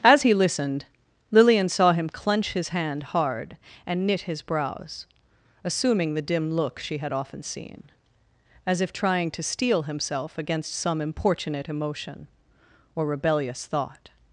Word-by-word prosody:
As 265 +5 +10
he 240 -4 +7
listened, 145 -8 +1 0.5
Lillian 220 -3 +8
saw 180 0 +6
him 165 -1 -1
clench 210 +5 -1
his 175 -4 -2
hand 155 -5 -3
hard 135 - -2 0.3
and 180 +2 -1
knit 195 -3 +2
his 160 -4 -6
brows, 150 -4 -5 0.6
assuming 180 -3 +1
the 155 - -1
dim 160 +1 -1
look 160 -6 -2
she 155 - -5
had 145 -1 -5
often 135 0 -6
seen, - - -9 0.8
as 185 0 +1
if 185 - 0
trying 180 -4 0
to 165 - -7
steel 230 -1 +1
himself 150 -1 -4
against 160 0 -3
some 165 -2 -1
importunate 155 -2 -2
emotion 150 -2 -6 0.7
or 160 -1 -1
rebellious 145 -3 -1
thought. - - -5
160 Hz, 145 wpm, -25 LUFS, 150-185 Hz, 0.8 s, As